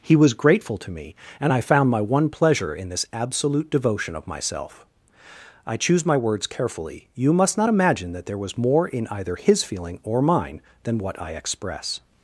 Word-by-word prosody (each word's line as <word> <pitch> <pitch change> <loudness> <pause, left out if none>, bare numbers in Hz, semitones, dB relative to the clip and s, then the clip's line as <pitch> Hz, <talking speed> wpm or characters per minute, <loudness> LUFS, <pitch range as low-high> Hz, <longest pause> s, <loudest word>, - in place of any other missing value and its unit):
He 160 - +5
was 150 -4 +7
grateful 150 - +3
to 95 - -12
me, 80 -4 -13 0.2
and 145 -1 +2
I 125 - +2
found 140 +2 +4
my 115 -3 +1
one 140 +8 +2
pleasure 150 -2 +2
in 95 -1 -10
this 90 0 -2
absolute 145 +6 -1
devotion 120 - -1
of 80 - -11
myself. - - -7 0.8
I 115 - -5
choose 175 +7 +2
my 155 -4 +3
words 110 -5 -1
carefully; - - -7
you 135 +5 +2
must 190 +3 +3
not 215 +2 +3
imagine 180 - +2
that 90 - -11
there 100 - -7
was 100 +1 -8
more 140 +9 +3
in 120 -4 -5
either 95 -3 -6
his 205 - +4
feeling 90 -4 -9
or 120 +4 -1
mine 170 +4 +1 0.2
than 115 -1 -2
what 95 -3 -7
I 80 -2 -9
express. 75 -5 -6
125 Hz, 195 wpm, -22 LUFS, 100-155 Hz, 0.8 s, was